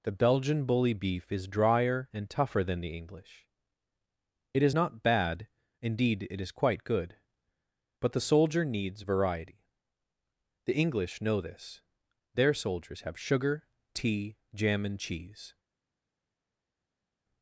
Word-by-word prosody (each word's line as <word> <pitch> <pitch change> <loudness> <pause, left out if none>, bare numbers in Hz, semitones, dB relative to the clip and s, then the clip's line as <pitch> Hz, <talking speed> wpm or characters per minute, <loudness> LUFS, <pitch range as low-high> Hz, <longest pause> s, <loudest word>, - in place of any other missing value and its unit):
The 110 - -2
Belgian 130 +7 +3
bully 125 -1 +3
beef 95 -3 -4
is 95 -2 -4
drier 120 +6 +3
and 105 -1 -8
tougher 125 -9 +1
than 90 -1 -3
the 85 -1 -7
English. 85 0 -16 1.1
It 135 - +3
is 145 +1 +5
not 160 -9 +1
bad; 110 -4 +2 0.3
indeed, 115 -3 0
it 95 +2 -8
is 95 -2 -6
quite - - +1
good. - - -2 0.8
But - - 0
the - - 0
soldier 160 +2 +4
needs 100 -5 -4
variety. 95 -5 -2 1.0
The - - 0
English 150 - 0
know 110 -1 +1
this. - - -13 0.5
Their 140 +4 +5
soldiers 90 - -5
have 80 +3 -9
sugar, 140 +6 0 0.3
tea, 105 -3 -2 0.2
jam 105 -1 +1
and 100 0 -4
cheese. 90 +2 -9
105 Hz, 125 wpm, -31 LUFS, 95-130 Hz, 1.1 s, is